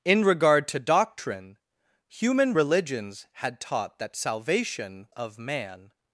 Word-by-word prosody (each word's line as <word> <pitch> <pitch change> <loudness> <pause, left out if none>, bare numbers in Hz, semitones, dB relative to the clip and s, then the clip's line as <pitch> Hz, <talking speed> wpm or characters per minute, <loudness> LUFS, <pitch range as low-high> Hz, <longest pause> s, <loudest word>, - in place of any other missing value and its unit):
In 200 +4 +5
regard 155 -6 +5
to 145 - -3
doctrine, 95 -5 0 0.5
human 260 +2 +1
religions 140 - 0
had - - -6
taught - - -5
that - - -9
salvation 110 - -3
of 115 -2 -11
man. 105 -7 -8
135 Hz, 115 wpm, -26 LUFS, -, 0.5 s, In